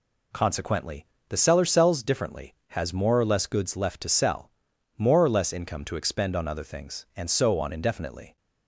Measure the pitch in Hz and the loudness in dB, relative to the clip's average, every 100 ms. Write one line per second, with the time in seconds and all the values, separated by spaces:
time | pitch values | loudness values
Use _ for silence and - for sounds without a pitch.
0 | _ _ _ - 110 - - 101 - 73 | _ _ _ -2 -2 -2 -2 -4 -4 -12
1 | _ _ _ - - 170 175 170 170 156 | _ _ _ 0 4 4 4 4 4 2
2 | 113 135 85 69 67 _ _ 90 87 92 | -2 -2 -4 -8 -16 _ _ -4 -2 0
3 | 104 120 110 101 - 107 92 92 95 - | 2 2 4 0 2 -2 -2 -2 -4 -4
4 | 107 - 123 76 - _ _ _ _ - | -2 2 2 -2 -10 _ _ _ _ 0
5 | 110 160 160 107 85 90 85 76 71 80 | 4 6 6 2 0 -4 -6 -8 -6 -4
6 | - - 98 87 78 76 78 71 69 - | -4 -2 -2 -2 -2 -6 -8 -12 -12 -14
7 | - - 82 - 123 87 73 80 113 - | -14 -8 -4 2 2 2 -2 -2 -4 -4
8 | 73 58 - _ _ _ | -10 -10 -20 _ _ _